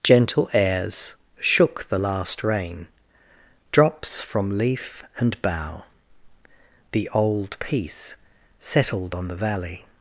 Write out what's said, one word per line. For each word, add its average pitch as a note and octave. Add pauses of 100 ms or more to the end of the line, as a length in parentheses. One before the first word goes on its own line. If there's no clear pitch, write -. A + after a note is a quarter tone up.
Gentle B2
airs F#2+ (240)
shook -
the G2
last F#2+
rain F2 (840)
drops -
from G2
leaf B2 (140)
and A#2+
bough. D#2+ (1080)
The A2
old G#2+
peace - (440)
settled F#2
on F2+
the F2+
valley. F#2 (140)